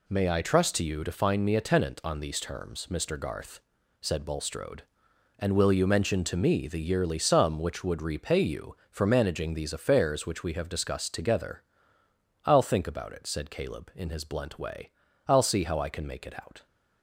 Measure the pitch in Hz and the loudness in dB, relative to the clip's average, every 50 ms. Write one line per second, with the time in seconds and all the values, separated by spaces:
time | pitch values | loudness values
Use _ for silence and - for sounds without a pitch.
0 | _ _ 98 98 95 87 85 85 82 - - 165 175 - - - 85 78 78 76 | _ _ 0 2 2 2 2 0 0 4 4 4 4 2 -2 -2 -2 -2 -4 -4
1 | 78 - - - 107 98 101 101 101 104 104 110 - - 165 160 95 69 - - | -6 -6 -2 0 2 2 2 2 2 2 2 0 2 2 2 2 2 0 -4 -8
2 | - 82 78 73 73 71 69 - - - - - - - - - - - 87 80 | -8 -6 -6 -4 -6 -6 -6 -8 -8 -8 -10 -10 -12 -12 -12 -14 -10 -6 -4 -4
3 | - - 78 71 - 64 53 - - - - - _ _ _ _ _ _ _ _ | -4 -4 -6 -6 -6 -6 -8 -8 -12 -14 -20 -20 _ _ _ _ _ _ _ _
4 | - - 82 76 73 73 73 71 - - - - 50 50 - - - _ _ _ | -4 -2 -2 -2 -2 -4 -6 -6 -6 -6 -8 -8 -10 -10 -12 -16 -18 _ _ _
5 | _ _ _ _ _ _ _ _ 104 101 98 98 98 101 98 92 95 92 101 104 | _ _ _ _ _ _ _ _ 0 2 6 6 8 8 8 6 6 4 4 4
6 | 104 - 104 92 87 - - 87 104 156 175 90 69 78 - 82 80 85 92 92 | 4 2 0 0 0 0 0 2 2 2 2 2 -2 -4 -6 -6 -2 0 0 0
7 | 92 82 80 80 - - 170 160 107 82 78 78 80 85 - - - 92 87 76 | 2 0 -2 -2 2 4 4 6 4 4 0 0 -2 -4 -4 -2 -2 -2 -2 -2
8 | 78 80 76 73 - - 165 190 185 87 71 - - - - _ _ _ _ - | -2 -4 -4 -4 0 0 2 2 2 0 -2 -6 -8 -14 -18 _ _ _ _ 0
9 | 101 98 120 127 110 95 80 85 80 80 80 78 78 76 78 - - - 139 127 | 2 4 6 6 4 4 2 0 -2 -2 -2 -4 -4 -6 -6 -4 2 4 4 4
10 | 87 78 76 76 - 87 82 - - 90 80 87 85 87 92 80 - - 73 - | 4 2 0 -4 -6 -8 -8 -6 -6 -4 -4 -4 -6 -6 -6 -6 -4 -4 -6 -6
11 | - - - - 85 110 113 92 - - - - _ _ _ _ _ _ _ _ | -6 -8 -8 -4 0 0 0 0 0 -8 -12 -14 _ _ _ _ _ _ _ _
12 | _ _ _ _ _ _ _ _ _ - 151 139 120 - 131 98 85 - 71 64 | _ _ _ _ _ _ _ _ _ 6 6 6 6 4 0 0 0 -2 -6 -8
13 | 55 52 - - - - - - 80 - - - 69 64 57 58 - - _ - | -10 -10 -12 -12 -10 -8 -6 -6 -6 -8 -8 -10 -8 -8 -8 -12 -14 -16 _ -10
14 | - 82 82 90 78 - 73 76 71 73 - - 71 - - - - _ _ _ | -8 -6 -6 -8 -8 -6 -6 -8 -8 -8 -10 -8 -8 -8 -8 -12 -16 _ _ _
15 | _ _ _ _ _ - 139 135 123 - - 101 87 80 80 76 71 71 - - | _ _ _ _ _ 4 4 6 6 4 2 0 0 0 0 -2 -2 -4 -6 -8
16 | 76 71 67 - - - - - - - - - _ _ _ _ _ _ _ _ | -8 -8 -10 -10 -12 -12 -14 -14 -16 -16 -20 -20 _ _ _ _ _ _ _ _